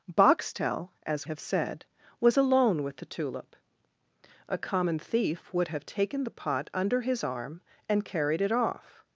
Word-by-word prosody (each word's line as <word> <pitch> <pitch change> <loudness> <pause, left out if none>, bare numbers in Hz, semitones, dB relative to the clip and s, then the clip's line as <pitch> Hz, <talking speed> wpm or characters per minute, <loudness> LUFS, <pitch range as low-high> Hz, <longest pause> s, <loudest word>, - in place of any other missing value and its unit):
Boxtel, 175 - +4
as 150 -1 -3
have 155 0 -7
said, - - -2 0.3
was 240 +1 +5
alone 260 - +5
with 140 -1 -5
the - - -10
tulip. - - -6 0.9
A - - -1
common 180 -4 0
thief 175 -2 -2
would 175 -1 +2
have 150 -2 -5
taken 265 +7 -1
the 230 - -5
pot - - -3
under 200 +7 +1
his 250 -2 -1
arm, 130 +7 -5 0.3
and 210 0 +2
carried 155 -1 0
it 200 +2 +2
off. 235 0 -1
185 Hz, 155 wpm, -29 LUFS, 155-235 Hz, 0.9 s, was